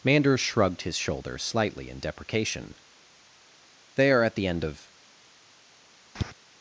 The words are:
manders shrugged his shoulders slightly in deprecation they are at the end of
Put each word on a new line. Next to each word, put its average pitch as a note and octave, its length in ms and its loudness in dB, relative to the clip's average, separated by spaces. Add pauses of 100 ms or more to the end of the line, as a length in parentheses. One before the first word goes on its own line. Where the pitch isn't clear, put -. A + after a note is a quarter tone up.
manders C3+ 360 4
shrugged F#2 420 2
his E2+ 160 -6
shoulders - 460 -6
slightly G#2 440 -4
in C2 120 -14
deprecation - 800 -6 (1160)
they C#3 160 4
are B2 120 4
at A2 100 0
the G2 140 -2
end E2+ 180 -2
of D2+ 260 -8 (1700)